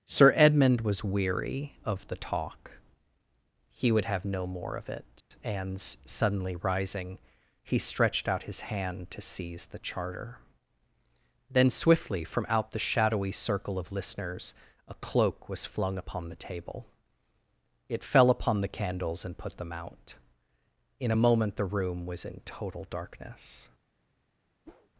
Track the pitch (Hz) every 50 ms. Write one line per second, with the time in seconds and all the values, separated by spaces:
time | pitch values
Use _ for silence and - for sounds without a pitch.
0 | _ - - - 135 139 - - 151 151 151 147 135 131 123 120 113 110 104 -
1 | - 98 95 101 95 92 92 104 - - 123 139 147 143 - - - 117 101 92
2 | - - - - - - - 85 78 80 - - _ - - - _ _ _ _
3 | _ _ _ _ _ _ _ _ _ _ _ _ _ _ _ - - 120 110 107
4 | 98 104 104 92 95 98 98 92 92 92 92 90 - 104 110 110 110 - 110 117
5 | - _ _ - _ _ - _ - 123 104 95 95 95 95 98 - - - -
6 | - - - - 117 104 101 98 92 92 90 87 - 95 92 95 98 95 - 98
7 | 90 92 92 - _ _ _ _ _ _ _ _ _ - 131 117 - - - -
8 | 120 110 - - - - 95 90 - - 104 - - - 107 101 92 92 90 92
9 | 90 - - - - - - - 87 85 85 85 - - - - - - - 95
10 | 90 92 90 98 107 117 120 - - _ _ _ _ _ _ _ _ _ _ _
11 | _ _ _ _ _ _ _ _ _ _ 127 127 127 131 - - - 160 165 156
12 | - - 104 87 80 - - 120 104 - 113 110 107 - - 113 - - - 120
13 | 110 110 110 101 98 95 95 - - - 104 98 - - 95 92 87 - 98 98
14 | - - - - 92 87 90 95 - - - - - - _ _ _ - - -
15 | - - - 123 113 98 - - - - 98 - - - - - 101 95 95 90
16 | - - - 90 85 85 82 - - - 90 87 - - - - - - _ _
17 | _ _ _ _ _ _ _ _ _ _ _ _ _ _ _ _ _ _ 120 110
18 | - - - 143 127 127 123 - - 127 110 101 98 95 - - 107 92 92 92
19 | 90 82 82 - - 92 87 - - 101 - - 87 85 85 85 85 - - -
20 | _ - - - _ _ _ _ _ _ _ _ _ _ _ _ _ _ _ _
21 | 131 113 113 110 113 120 120 117 110 104 - - 104 92 101 101 95 92 90 90
22 | 85 90 90 90 - - - - _ - - - 107 95 - 87 95 - - 87
23 | 87 - - - - - 123 - - - - - - - _ _ _ _ _ _
24 | _ _ _ _ _ _ _ _ _ _ _ _ _ - - _ _ _ _